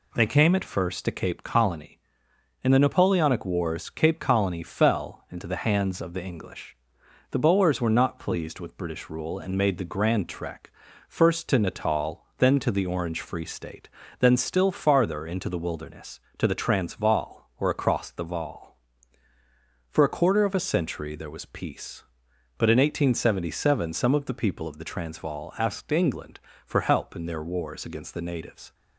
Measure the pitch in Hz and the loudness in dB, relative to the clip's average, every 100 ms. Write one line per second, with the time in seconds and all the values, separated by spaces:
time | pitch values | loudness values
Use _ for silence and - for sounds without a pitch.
0 | _ - 113 139 160 185 - - 92 - | _ 0 4 6 4 4 0 -2 -2 -2
1 | - - 95 85 - 117 107 80 - _ | -4 -2 -4 -4 0 2 2 -2 -10 _
2 | _ _ _ _ _ _ 151 135 143 - | _ _ _ _ _ _ 4 4 4 4
3 | 185 190 151 120 95 90 82 82 - - | 4 4 2 0 -2 -2 -2 -4 -8 0
4 | 160 165 - 120 95 85 82 - 151 80 | 0 0 0 2 2 -4 -8 2 2 2
5 | 76 - _ 90 87 90 113 104 98 90 | -6 -12 _ -10 -6 -4 0 0 0 -4
6 | 85 90 92 85 - - - _ _ _ | -6 -6 -8 -10 -12 -16 -18 _ _ _
7 | _ _ _ 131 151 190 180 131 117 113 | _ _ _ 2 4 4 4 2 2 4
8 | 127 - - 90 80 - 85 - 82 78 | 2 -2 -4 -4 -4 -8 -12 -8 -8 -8
9 | - 80 80 92 90 95 101 87 85 98 | -8 -8 -6 -6 -4 0 0 0 -6 0
10 | 110 113 85 - - - - _ - - | 2 2 -2 -8 -10 -10 -20 _ -20 -20
11 | _ - 165 165 - 131 98 - 82 76 | _ 4 4 4 0 2 2 0 -2 -2
12 | 76 82 _ _ 131 139 127 98 92 90 | -2 -8 _ _ 4 4 2 0 0 -2
13 | 87 82 - 85 82 - 73 - - - | -2 -6 -8 -8 -8 -10 -12 -14 -20 -20
14 | - - 127 123 - 185 190 - - 139 | -20 2 4 4 2 2 2 2 2 4
15 | 101 76 80 90 92 85 85 80 80 - | 2 -2 -4 -4 -2 -2 -2 -4 -8 -14
16 | - - _ - 107 95 - 101 87 - | -18 -20 _ -2 -2 0 0 0 0 -2
17 | 107 101 - - _ _ 95 - - 80 | 2 2 -2 -16 _ _ -2 0 0 0
18 | - - 82 85 78 - - _ _ _ | -4 -10 -6 -6 -6 -12 -20 _ _ _
19 | _ _ _ _ _ _ _ _ _ - | _ _ _ _ _ _ _ _ _ 4
20 | 139 - 175 202 202 190 - 95 78 - | 4 4 2 4 2 0 0 0 -2 -6
21 | 76 76 78 78 - - 80 - - - | -8 -8 -8 -10 -14 -10 -10 -10 -16 -18
22 | _ _ _ _ _ _ 110 117 147 - | _ _ _ _ _ _ 4 6 4 4
23 | 139 117 120 98 85 - 143 147 82 82 | 2 4 2 0 -4 0 0 2 -2 0
24 | 127 143 139 131 104 - 80 76 82 - | 2 2 -2 -2 -2 -2 -8 -8 -8 -6
25 | 82 80 80 76 82 - 110 - - 156 | -6 -8 -8 -8 -10 -2 -2 -2 -2 0
26 | 175 85 - - _ - _ 101 - 120 | 2 0 -10 -20 _ -20 _ -2 2 0
27 | - - 85 80 80 90 78 82 87 82 | 0 -8 -4 -4 -4 -4 -4 -8 -10 -10
28 | 78 87 87 85 - - - _ _ | -8 -8 -6 -6 -10 -16 -20 _ _